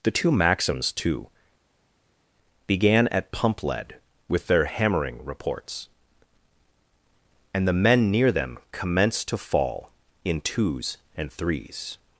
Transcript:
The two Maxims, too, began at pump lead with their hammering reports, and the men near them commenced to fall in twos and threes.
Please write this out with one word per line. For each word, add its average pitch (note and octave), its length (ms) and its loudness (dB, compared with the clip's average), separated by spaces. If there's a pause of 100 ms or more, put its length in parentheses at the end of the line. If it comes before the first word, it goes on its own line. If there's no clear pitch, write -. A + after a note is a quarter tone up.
The G#3+ 80 2
two F3 200 2
Maxims, E2+ 600 2
too, C#2+ 360 -2 (1400)
began G#2 440 4
at - 220 -4
pump - 320 -2
lead B1+ 320 -6 (320)
with E2+ 200 -2
their E2 180 4
hammering D2+ 580 -2
reports, - 640 -8 (1600)
and F#2+ 140 2
the F2+ 60 2
men A2 360 4
near A#2+ 220 4
them C2+ 260 -4 (140)
commenced F#2+ 560 0
to A#2 100 -4
fall A#1+ 540 -2 (320)
in D#2+ 180 -2
twos D#2 560 -4 (180)
and D#2 160 -6
threes. - 680 -6 (220)